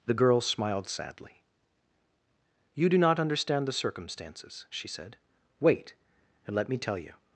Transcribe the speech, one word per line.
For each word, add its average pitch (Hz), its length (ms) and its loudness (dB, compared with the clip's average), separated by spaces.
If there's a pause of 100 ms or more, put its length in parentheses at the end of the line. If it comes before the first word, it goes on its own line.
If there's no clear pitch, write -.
The 120 80 0
girl 123 280 6
smiled 104 480 -2
sadly. - 540 -12 (1300)
"You 170 160 2
do 180 80 6
not 165 220 6
understand 147 480 0
the 131 40 -4
circumstances," - 1000 -8
she - 180 -10
said. 92 300 -14 (420)
"Wait, - 360 2 (520)
and 104 80 -8
let 104 140 0
me 131 80 -2
tell 107 200 -4
you." 82 160 -14 (220)